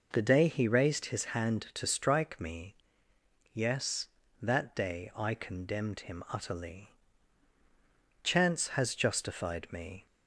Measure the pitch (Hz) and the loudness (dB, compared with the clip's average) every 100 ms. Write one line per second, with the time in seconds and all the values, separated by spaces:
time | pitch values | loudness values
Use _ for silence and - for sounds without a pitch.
0 | _ 123 110 139 165 - 117 120 147 143 | _ 0 6 6 6 4 4 6 4 0
1 | - 110 - 120 113 110 - - 120 - | -4 -6 -2 0 2 0 -2 -6 -2 0
2 | - 147 156 - 82 82 92 _ _ _ | 2 2 0 -6 -8 -8 -12 _ _ _
3 | _ _ _ _ _ 110 113 131 - - | _ _ _ _ _ -2 0 0 -2 -4
4 | - _ _ _ 107 131 - - 95 87 | -8 _ _ _ 2 2 2 -4 -2 -4
5 | 92 - 110 110 - 92 90 104 107 95 | -8 -4 -2 -2 -4 -6 -4 -2 -2 -4
6 | - 87 - 98 - 87 85 92 104 _ | -8 -10 -6 -8 -4 -6 -6 -12 -20 _
7 | _ _ _ _ _ _ _ _ _ _ | _ _ _ _ _ _ _ _ _ _
8 | _ _ - 175 180 165 - - 123 - | _ _ 0 4 4 2 -2 0 0 2
9 | 110 - - - 90 85 - 87 85 95 | 0 0 -6 -4 -4 -4 -6 -10 -10 -14
10 | _ _ | _ _